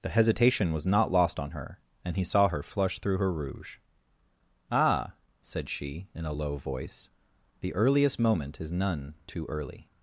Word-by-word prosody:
The - - -4
hesitation 115 -5 +4
was 80 -1 -2
not 100 +4 +4
lost 90 -2 +3
on 70 0 -5
her - - -10 0.2
and 90 -1 -4
he 95 - +1
saw 100 +3 +5
her 85 -6 -3
flush 95 -2 -1
through 95 -2 0
her 95 -1 +1
rouge. 75 -5 -7 0.9
"Ah," - - +3 0.3
said - - -6
she 75 +7 -5
in 85 - -6
a 75 - -3
low 75 -1 -3
voice, 65 -1 -7 0.5
"the 90 - -4
earliest 135 +7 +4
moment 85 -12 +1
is 80 0 -5
none 85 -6 -2
too 85 -2 -6
early! 75 -1 -7
90 Hz, 175 wpm, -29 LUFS, 75-100 Hz, 0.9 s, saw